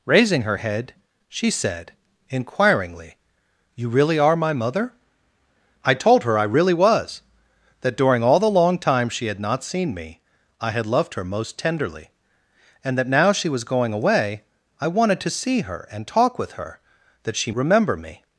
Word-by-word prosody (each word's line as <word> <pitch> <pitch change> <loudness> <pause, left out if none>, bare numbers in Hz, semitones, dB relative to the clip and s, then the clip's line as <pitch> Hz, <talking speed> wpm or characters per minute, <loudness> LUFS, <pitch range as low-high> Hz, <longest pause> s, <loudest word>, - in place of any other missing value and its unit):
Raising 195 - +5
her 105 -1 -2
head, 110 +4 -6 0.4
she 230 -1 -1
said, 85 - -4 0.4
inquiringly, 120 - 0 0.6
"You 120 0 -6
really 145 +7 +2
are 150 +2 +5
my 160 -1 0
mother?" 155 - -3 0.9
I - - +5
told 245 +2 +5
her 110 -2 +1
I 105 +5 +1
really 175 +4 +4
was; 200 +5 +2 0.6
that 130 +2 -3
during 130 -3 +3
all 120 - +6
the 220 - +3
long 180 -2 +3
time 125 -8 +1
she 115 - -5
had 105 -2 -5
not 130 +5 -3
seen 180 +6 -4
me, 85 -1 -14 0.4
I 115 0 -2
had 115 0 -3
loved 160 +9 -1
her 95 - -6
most 110 +4 -7
tenderly; 140 - -5 0.7
and 130 -1 -4
that 130 0 0
now 150 +10 +5
she 195 -4 -1
was 125 -4 -4
going 125 -3 -1
away, 105 0 0 0.4
I 150 - -2
wanted 195 0 +2
to 175 - -4
see 255 +6 -1
her - - -10
and 105 +1 -11
talk 245 +2 +2
with - - -6
her, - - -12 0.4
that - - -6
she - - -1
remember 180 - +3
me. 80 -1 -16
130 Hz, 175 wpm, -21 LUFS, 110-180 Hz, 0.9 s, all